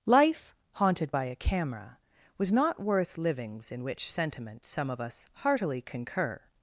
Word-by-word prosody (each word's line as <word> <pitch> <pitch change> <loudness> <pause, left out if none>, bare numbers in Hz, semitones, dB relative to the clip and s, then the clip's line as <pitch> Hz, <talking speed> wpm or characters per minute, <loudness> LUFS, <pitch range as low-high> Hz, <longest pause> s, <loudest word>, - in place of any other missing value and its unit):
Life, 290 +7 +6 0.2
haunted 180 -7 +2
by 135 -2 0
a 125 0 -6
camera, 130 - -3 0.4
was 195 +1 +3
not 295 +4 +4
worth 195 -4 +1
livings 120 -9 -3
in 125 0 -8
which 130 - -3
sentiment 120 -9 -2
some 145 -3 0
of 125 -1 -5
us 120 0 -5
heartily 190 - +1
concur. 120 -1 -4
150 Hz, 155 wpm, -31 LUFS, 125-195 Hz, 0.4 s, Life